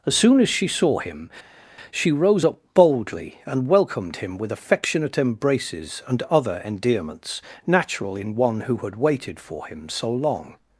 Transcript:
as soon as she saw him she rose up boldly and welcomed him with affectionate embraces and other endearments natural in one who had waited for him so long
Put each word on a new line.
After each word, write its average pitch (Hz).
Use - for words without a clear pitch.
as 139
soon 254
as 233
she -
saw 147
him 82
she -
rose 165
up -
boldly 117
and 131
welcomed 135
him 92
with 107
affectionate -
embraces 123
and 123
other 117
endearments 101
natural 127
in 107
one 113
who 120
had 101
waited 127
for 78
him 78
so -
long 123